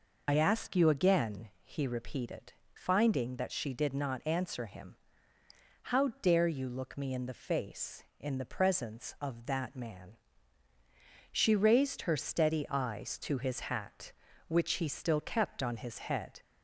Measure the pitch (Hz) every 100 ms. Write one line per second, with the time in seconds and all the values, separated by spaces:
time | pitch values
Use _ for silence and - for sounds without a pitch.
0 | _ _ - 147 160 220 - 180 160 143
1 | 185 185 113 104 110 _ - - 135 120
2 | - 135 120 - - _ _ - - 190
3 | 226 160 120 127 123 - 143 123 147 135
4 | 143 127 156 170 180 - 110 90 90 -
5 | _ _ _ _ _ - _ _ - 254
6 | 277 - 185 170 170 143 131 123 131 -
7 | 139 127 127 123 - 160 104 - - -
8 | - _ 143 131 127 - 185 180 113 113
9 | - - 143 117 120 135 127 131 117 95
10 | 92 110 _ _ _ _ _ _ _ _
11 | - - - - - 214 214 240 277 -
12 | - 151 - - 156 156 - 139 127 104
13 | 131 - - 135 131 127 - 117 104 _
14 | - - - - - 165 - - 160 -
15 | - 151 - 233 202 - 123 113 120 -
16 | - 131 - - _ _